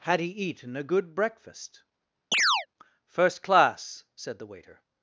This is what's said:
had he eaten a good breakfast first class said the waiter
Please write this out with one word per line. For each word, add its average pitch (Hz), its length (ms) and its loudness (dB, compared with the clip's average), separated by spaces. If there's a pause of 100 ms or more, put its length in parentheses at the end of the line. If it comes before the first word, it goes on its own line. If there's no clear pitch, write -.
had 170 180 0
he 170 80 -2
eaten 175 480 -8
a 143 80 -6
good 170 300 0
breakfast - 720 -6 (1200)
first 175 340 0
class 165 640 2 (120)
said 117 220 -10
the 107 80 -14
waiter 90 380 -20 (200)